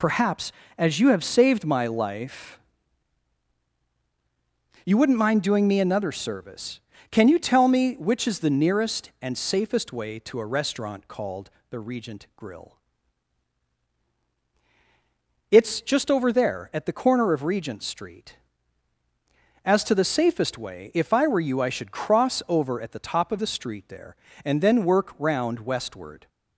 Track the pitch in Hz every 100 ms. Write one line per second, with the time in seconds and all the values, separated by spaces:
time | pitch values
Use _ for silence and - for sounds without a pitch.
0 | 160 - 226 160 - - - - 165 147
1 | 269 196 - - 262 226 156 131 120 113
2 | 104 101 127 - - - _ _ _ _
3 | _ _ _ _ _ _ _ _ _ _
4 | _ _ _ _ _ _ _ _ - 208
5 | 285 240 214 220 185 208 202 196 185 190
6 | 202 - - 98 95 92 - - _ -
7 | - - 226 339 - 254 254 254 254 233
8 | 165 247 247 190 156 139 160 202 220 -
9 | - _ 131 123 - 190 214 240 - 120
10 | 107 110 - 123 107 135 147 - 107 101
11 | _ - 101 92 95 _ _ 120 107 123
12 | 107 104 - _ 104 82 85 _ _ _
13 | _ _ _ _ _ _ _ _ _ _
14 | _ _ _ _ _ _ _ _ _ _
15 | _ _ _ _ _ 214 - - - 269
16 | - 269 247 240 220 95 90 156 - -
17 | 254 254 220 147 147 196 151 104 - -
18 | 95 92 - - _ _ _ _ _ _
19 | _ _ _ _ _ _ - 202 - 196
20 | 180 - 339 - 160 - 104 90 98 170
21 | 160 233 302 202 156 131 127 - 107 -
22 | - 214 254 - - 165 135 117 113 110
23 | - 170 175 202 214 - 120 107 _ 90
24 | 82 - _ - 147 147 196 240 175 185
25 | 190 - 151 143 120 117 110 127 - 98
26 | 78 76 _ _ _